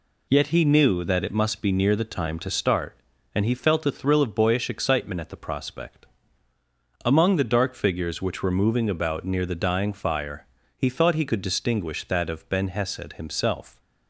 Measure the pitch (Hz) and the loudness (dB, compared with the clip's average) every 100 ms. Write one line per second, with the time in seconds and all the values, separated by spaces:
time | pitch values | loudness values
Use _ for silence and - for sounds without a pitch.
0 | _ _ _ 139 147 170 151 151 139 90 | _ _ _ 2 4 2 4 6 4 2
1 | 87 92 101 107 107 - 101 95 98 104 | 0 0 0 0 -2 0 0 2 2 2
2 | 110 - 80 80 82 - - 101 78 _ | -2 -4 -4 -4 -6 -2 0 0 -2 _
3 | _ _ _ 107 104 123 160 156 147 - | _ _ _ -2 0 0 2 2 0 -2
4 | 135 151 131 104 110 123 - 117 - 131 | 2 2 2 2 2 2 -2 -4 0 0
5 | 98 90 - - - 76 - - 60 _ | 0 -8 -8 -12 -8 -8 -8 -12 -14 _
6 | - _ _ _ _ _ _ _ _ _ | -20 _ _ _ _ _ _ _ _ _
7 | 120 147 180 180 117 120 135 - 101 90 | 2 4 4 2 2 2 2 0 -2 0
8 | 85 82 92 - 95 92 107 120 110 85 | -4 -2 -4 -2 0 2 2 2 -2 0
9 | 82 80 90 92 90 85 92 92 104 101 | -2 -2 -2 -2 -2 -2 -2 0 -2 -2
10 | 87 78 73 73 _ _ _ _ 127 - | -2 -2 -6 -10 _ _ _ _ -4 2
11 | 165 156 156 104 98 - - 113 85 76 | 0 2 -2 -2 -2 -4 -2 -2 -4 -8
12 | - 90 82 80 _ 95 95 92 98 - | -4 -4 -4 -8 _ -2 -2 -4 -6 -8
13 | 76 - 78 - 117 76 - _ _ _ | -12 -12 -10 -4 -2 -4 -10 _ _ _